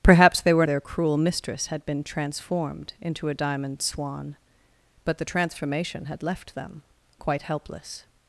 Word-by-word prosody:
Perhaps 180 Hz, -1 st, +10 dB
they 175 Hz, -, +6 dB
were 165 Hz, 0 st, +7 dB
their 145 Hz, -3 st, +3 dB
cruel 155 Hz, -1 st, 0 dB
mistress 165 Hz, +3 st, 0 dB
had 155 Hz, -2 st, -7 dB
been 145 Hz, -1 st, -4 dB
transformed 150 Hz, +2 st, -4 dB
into 160 Hz, -2 st, -4 dB
a 145 Hz, -, -1 dB
Diamond 140 Hz, -1 st, -3 dB
Swan, 105 Hz, -, -4 dB, 0.7 s
but 165 Hz, -, -1 dB
the 160 Hz, -, -3 dB
transformation 165 Hz, -4 st, -2 dB
had 155 Hz, -, -9 dB
left 175 Hz, +3 st, -5 dB
them 165 Hz, -6 st, -11 dB, 0.4 s
quite 145 Hz, -1 st, -2 dB
helpless. 150 Hz, -2 st, -8 dB
155 Hz, 150 wpm, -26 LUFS, 145-170 Hz, 0.7 s, Perhaps